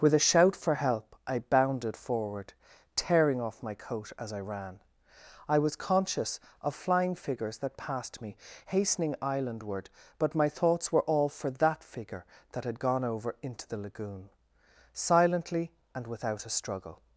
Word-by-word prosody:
With 150 0 +7
a - - +7
shout 175 +5 +8
for 155 -3 +1
help 120 -7 -1
I 130 - 0
bounded 125 -1 +2
forward, 105 -5 -4 0.4
tearing 150 -7 +4
off 115 -1 -6
my 110 -3 -6
coat 110 0 -8
as 115 -3 -8
I 100 - -5
ran. 95 -1 -8 0.7
I 150 0 +5
was 150 0 +2
conscious 190 +2 +1 0.2
of 145 0 -2
flying 180 0 +2
figures 115 -9 -5
that 135 +2 -5
passed 130 -4 -6
me, 105 -2 -10 0.3
hastening 185 -6 +2
islandward, 115 -8 -4 0.3
but 155 0 +1
my 150 -1 +5
thoughts 170 +3 +1
were - - +6
all 150 -2 +3
for 145 0 -5
that 155 +4 +2
figure 100 -7 -11 0.3
that - - -6
had 115 -1 -4
gone 130 0 +1
over 115 0 -3
into 125 -6 -9
the 115 - -7
lagoon 100 -1 -10 0.6
silently 170 -1 +3 0.2
and 125 -2 -6
without 115 -1 -5
a - - -12
struggle. 95 -8 -4
130 Hz, 160 wpm, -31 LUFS, 110-155 Hz, 0.7 s, shout